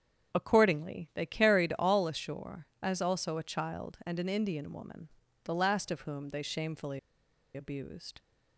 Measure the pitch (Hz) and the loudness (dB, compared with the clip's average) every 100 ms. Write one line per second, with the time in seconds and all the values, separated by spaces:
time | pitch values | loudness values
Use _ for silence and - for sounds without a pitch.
0 | _ _ _ 185 - 220 214 151 165 - | _ _ _ -2 6 8 8 4 -4 -10
1 | 165 - 165 - 220 196 170 - 175 202 | -8 -6 -6 4 6 8 4 2 4 4
2 | 165 - - 151 - 185 - _ 190 185 | 2 -4 -6 -8 -10 -14 -16 _ -4 0
3 | 180 185 - 160 - - 160 170 - - | 0 0 -2 -4 -4 -4 -4 -6 -8 -10
4 | 175 170 180 208 208 151 160 - - - | -6 -4 0 0 0 -2 -6 -10 -12 -14
5 | 165 - _ _ - 170 190 202 - 165 | -16 -20 _ _ -4 2 2 2 -2 -6
6 | - 143 143 147 147 - 160 156 147 139 | -4 -8 -6 -6 -4 -4 -4 -4 -6 -8
7 | _ _ _ _ _ 135 135 139 - 170 | _ _ _ _ _ -12 -8 -8 -8 -12
8 | - - _ _ _ | -14 -18 _ _ _